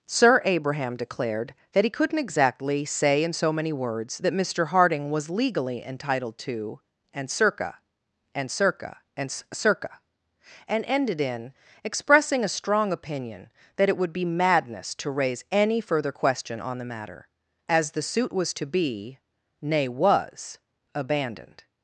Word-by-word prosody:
Sir 240 +1 +7
Abraham 145 -8 0
declared 115 -2 -5 0.2
that 195 - +4
he 230 - +2
couldn't 315 +4 0
exactly 145 - +1
say 145 0 +3
in 170 +1 -2
so 160 0 +1
many 155 0 -2
words 120 -4 -5
that 180 - 0
Mister 180 -3 0
Harding 165 -4 +4
was 155 +1 -3
legally 175 - -2
entitled 130 -3 -4
to, 110 -5 -7 0.3
and 135 -2 -8
circa, - - +1 0.6
and 135 -2 -4
circa, 195 -3 0 0.2
and 140 -1 -5
circa, - - -1 0.7
and 220 +1 -1
ended 250 - 0
in 125 -2 -4 0.3
expressing 290 +3 +5
a 195 - -1
strong 210 -1 +1
opinion 130 -9 -8 0.2
that 195 0 +4
it 190 - 0
would 180 -3 -1
be 180 +1 -3
madness 170 -9 +1
to 145 - -5
raise 130 -3 -2
any 210 +3 +3
further 155 -9 -1
question 125 -4 -1
on 125 +2 -6
the 125 - -8
matter, 115 -3 -11 0.4
as 160 -2 +3
the 155 - -4
suit 230 +11 -1
was 180 -3 -1
to 155 - -6
be, 135 - -3 0.4
nay, 150 -2 +1
was, 160 +11 +1 0.4
abandoned. 140 -5 -4
150 Hz, 150 wpm, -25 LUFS, 130-185 Hz, 0.7 s, Sir